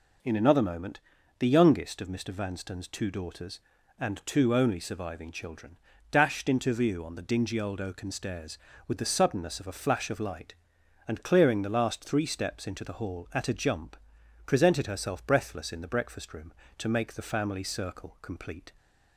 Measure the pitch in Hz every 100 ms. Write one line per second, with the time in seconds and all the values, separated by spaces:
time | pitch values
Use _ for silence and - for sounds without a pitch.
0 | _ _ 131 107 120 143 98 85 95 -
1 | _ _ _ _ 123 147 170 95 85 -
2 | 90 92 - 95 95 90 - 92 90 -
3 | 104 95 87 - 87 - _ _ _ _
4 | 117 95 - 147 123 120 127 90 - 92
5 | 87 82 82 - 87 80 76 - _ -
6 | - 147 147 - - 131 135 117 120 87
7 | 82 85 87 120 113 113 104 98 95 90
8 | 98 - 98 87 80 - - - - 120
9 | 113 - 185 95 85 - 92 - - 120
10 | - 110 104 82 - - _ _ _ _
11 | - 110 - 180 151 107 101 117 113 -
12 | - 143 160 - 98 - - 92 - -
13 | 107 90 87 135 - 113 143 92 - -
14 | - - - - - 131 170 156 113 95
15 | - 92 - 135 - - - 82 87 120
16 | - - - 80 82 - - - 110 113
17 | 110 - - 113 104 95 95 - 92 -
18 | - - - 87 - - - _ _ _
19 | _